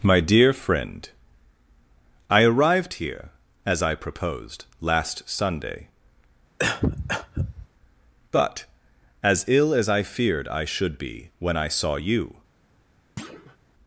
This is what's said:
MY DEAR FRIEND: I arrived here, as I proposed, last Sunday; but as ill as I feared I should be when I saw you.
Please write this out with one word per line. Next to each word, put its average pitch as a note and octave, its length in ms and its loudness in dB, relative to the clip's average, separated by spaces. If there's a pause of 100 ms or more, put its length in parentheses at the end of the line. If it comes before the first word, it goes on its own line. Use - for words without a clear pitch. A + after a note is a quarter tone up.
MY F#2+ 180 6
DEAR A2+ 320 6
FRIEND: A#1+ 560 -4 (1160)
I G#2 140 6
arrived D3 540 2
here, - 380 -10 (340)
as F2 160 0
I D#2+ 100 0
proposed, D2+ 720 -8 (140)
last D#2+ 500 -2
Sunday; D2+ 600 -6 (2500)
but - 320 0 (580)
as G2 240 2
ill D3 260 4
as A2+ 160 2
I G2+ 140 2
feared F2+ 460 -2
I D#2 160 -4
should D#2+ 340 -4
be A#1 380 -12
when F2 180 -2
I D#2 120 -2
saw D2+ 300 -2
you. F2+ 420 -2 (1500)